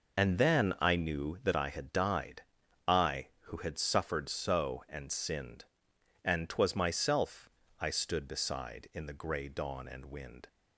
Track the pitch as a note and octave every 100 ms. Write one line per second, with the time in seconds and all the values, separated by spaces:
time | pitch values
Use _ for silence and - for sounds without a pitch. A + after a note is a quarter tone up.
0 | _ - G2 F2+ D3 D#3 G2+ - F2 F2
1 | D#2+ D2 D2 F#2 G2 E2 C#2+ D2+ C2+ F#2
2 | G2 F2+ C2 - - _ _ _ - F#2
3 | E2+ C#2 - _ - E2 E2+ D2+ - G2+
4 | - D#2+ C#2+ - - F2 C#2 B1+ - D2
5 | C#2 - - D2+ B1 A#1 - _ _ _
6 | _ _ - E2+ E2 - G2 G2 F2 -
7 | - D3 G2 - - _ _ _ D#2 -
8 | - E2 C#2 C#2 - C2+ B1 A1 - -
9 | D2 C#2+ D#2+ D2 C#2 C#2 C#2+ C2 B1 B1+
10 | C2+ C#2+ B1+ B1 - _ _